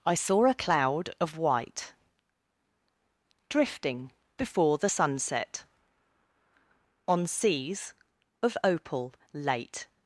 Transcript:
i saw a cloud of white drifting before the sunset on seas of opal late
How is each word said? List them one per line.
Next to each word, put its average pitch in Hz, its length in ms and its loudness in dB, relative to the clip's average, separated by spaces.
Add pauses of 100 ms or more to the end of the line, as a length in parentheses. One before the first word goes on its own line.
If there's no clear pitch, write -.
i 175 100 4
saw 196 320 2
a 262 80 4
cloud 147 640 0
of 160 160 -2
white 143 560 -2 (1600)
drifting 135 640 0 (260)
before 151 400 2
the 202 100 2
sunset 139 760 -2 (1400)
on 175 180 2
seas 170 680 -2 (500)
of 240 180 0
opal 147 520 -2 (180)
late 139 540 -4 (180)